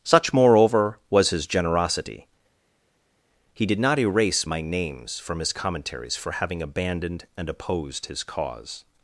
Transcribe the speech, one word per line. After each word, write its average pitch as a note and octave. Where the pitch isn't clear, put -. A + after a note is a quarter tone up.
Such -
moreover A2+
was G2
his E2
generosity, E2+
he A2
did G2+
not C#3
erase G2+
my D#2+
names D#2+
from E2
his D#2+
Commentaries D2
for -
having F2
abandoned F2
and E2
opposed D#2
his -
cause. A#1+